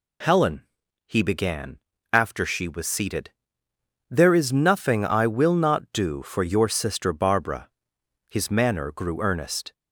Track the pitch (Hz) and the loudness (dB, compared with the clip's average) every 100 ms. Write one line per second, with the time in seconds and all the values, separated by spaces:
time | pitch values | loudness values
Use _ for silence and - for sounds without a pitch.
0 | _ _ - 185 117 71 _ _ _ _ | _ _ 2 4 4 -2 _ _ _ _
1 | _ 113 95 87 95 76 67 67 _ _ | _ 0 0 -2 -2 -4 -10 -16 _ _
2 | _ 113 110 - 90 - 87 78 - - | _ 2 2 -4 -4 -4 -6 -6 -8 -4
3 | 98 80 - _ _ _ _ _ _ _ | -4 -6 -10 _ _ _ _ _ _ _
4 | _ 127 175 175 131 135 160 196 - 110 | _ 4 6 6 2 2 2 2 0 0
5 | 104 107 117 110 160 175 156 151 - - | 2 2 2 2 2 4 2 0 -2 -2
6 | 90 71 - - 87 104 110 - 110 - | -2 -4 -6 -4 0 2 2 0 -4 -4
7 | 92 78 95 98 76 67 - _ _ _ | -4 0 0 0 -2 -10 -12 _ _ _
8 | _ _ _ 107 - 104 123 92 71 - | _ _ _ -6 -2 0 0 -2 -6 -6
9 | 87 80 101 87 71 - - _ _ | -6 -2 -2 -2 -4 -10 -10 _ _